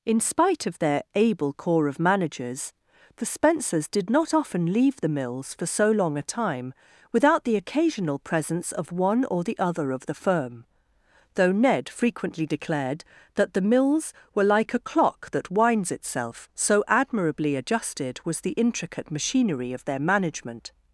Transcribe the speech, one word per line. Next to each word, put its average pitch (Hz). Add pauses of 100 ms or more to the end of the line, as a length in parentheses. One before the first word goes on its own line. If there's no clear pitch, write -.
In 226
spite 330
of 180
their 147 (100)
able 196
corps 165
of 139
managers, 165 (440)
the 240
Spencers 294
did 196
not 302
often 185
leave 262
the 156
mills 131
for 175
so 214
long 180
a 143
time 135 (380)
without 285
the 233
occasional 202
presence 160
of -
one 196
or 175
the 214
other 170
of 131
the -
firm, 127 (680)
though 185
Ned 202
frequently 175
declared 147 (320)
that -
the 196
mills 262 (220)
were 208
like 208
a 240
clock -
that 151
winds 220
itself, -
so 208
admirably 165
adjusted -
was 165
the -
intricate -
machinery 147
of 123
their 135
management. 156 (220)